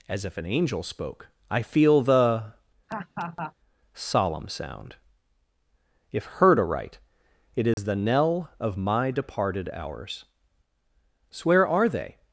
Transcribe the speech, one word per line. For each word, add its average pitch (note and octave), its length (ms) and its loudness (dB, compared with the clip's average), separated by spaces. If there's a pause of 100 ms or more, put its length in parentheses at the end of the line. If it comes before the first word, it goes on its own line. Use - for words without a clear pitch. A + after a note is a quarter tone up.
As G2 180 -4
if F2+ 120 -8
an E2 80 -6
angel G#2+ 380 -2
spoke, - 460 -10 (200)
I A#2 120 0
feel D3+ 400 4
the. A#2 520 4 (1400)
solemn F#2 560 -2
sound. A#1 480 -12 (1120)
If G#2+ 140 -4
heard F#3 340 6
aright, D#2+ 400 -2 (560)
It A2+ 120 0
is G#2 180 0
the G2+ 120 0
knell D3+ 600 0
of G#2 180 -4
my A2 340 0
departed G2 600 -4
hours; D2 520 -10 (1040)
so - 140 -18
Where F3+ 220 6
are G#3 220 2
they E2 300 -6 (140)